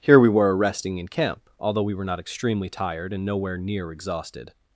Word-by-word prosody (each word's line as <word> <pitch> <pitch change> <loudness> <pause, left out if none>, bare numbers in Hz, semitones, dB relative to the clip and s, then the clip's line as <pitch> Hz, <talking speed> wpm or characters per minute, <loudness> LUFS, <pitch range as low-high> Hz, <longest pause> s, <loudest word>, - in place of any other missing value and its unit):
Here 145 -3 +11
we 120 -2 +9
were 100 -3 +5
resting 100 -2 0
in 90 0 -9
camp, - - -2
although 105 0 0
we 105 0 -2
were 100 0 -6
not 90 -2 -3
extremely 100 +1 -3
tired 90 0 -5
and 95 -1 -5
nowhere 100 -2 -2
near 90 -2 -5
exhausted. 80 -1 -8
95 Hz, 200 wpm, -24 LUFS, 90-105 Hz, -, Here